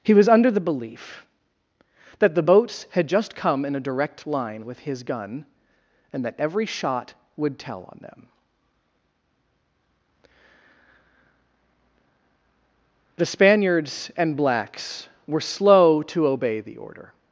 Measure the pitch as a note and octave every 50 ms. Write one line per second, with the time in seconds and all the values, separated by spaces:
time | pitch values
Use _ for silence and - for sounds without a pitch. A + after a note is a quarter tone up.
0 | _ - G#3+ G3+ G#3 A3+ A3+ A3+ A#3 B3+ G3+ G3+ E3+ F3 D3+ C3 A#2 A2+ A2+ -
1 | - - - - _ _ _ _ _ _ _ _ _ _ _ _ _ _ _ _
2 | _ - - _ G#3 G3 D3+ E3+ D#3+ E3 F#3 G#3 A#3+ - - - - _ - F#3
3 | E3 C3+ F3 G#3+ A3 - - - - F3+ D3 C3+ C#3+ C#3+ C#3 C#3 B2+ C#3 C3 C3
4 | D3 D3 - - - D3+ D3 C3+ B2 A2 G#2+ A2 A2 A#2 B2 - - D3+ C3+ B2
5 | B2+ C#3 C3+ A#2 G2+ G2 A2+ D3 D#3 _ _ _ _ _ _ _ _ _ _ _
6 | _ _ - C3 B2 A#2 - - D3 D#3 E3+ G#3+ A3 - - - - D3 C3 B2
7 | A2 - - _ _ _ _ - D3+ D3 C3 - - C#3 A2 F#2 - - - -
8 | - - - - A#2 _ _ _ _ _ _ _ _ _ _ _ _ _ _ _
9 | _ _ _ _ _ _ _ _ _ _ _ _ _ _ _ _ _ _ _ _
10 | _ _ _ _ _ _ _ _ _ _ _ _ _ _ _ _ _ _ _ _
11 | _ _ _ _ _ _ _ _ _ _ _ _ _ _ _ _ _ _ _ _
12 | _ _ _ _ _ _ _ _ _ _ _ _ _ _ _ _ _ _ _ _
13 | _ _ _ - E3+ - - - G3 G3 G#3 G#3+ G3+ F#3 F3 E3 D3+ C#3 - -
14 | - - - - E3+ D#3+ D3 C#3 D3 C3+ A#2+ A2+ G2+ - - - - - - -
15 | - - _ _ _ - D3 D#3 - - - - G3 G3+ G3 F#3+ F3 E3 D#3 D3+
16 | D3+ - - F3 D#3 C#3 C3+ B2+ C3 A#2+ A2 A2 G#2 A2 A2 A2 G#2 - - -
17 | F#2 - _ _ _ _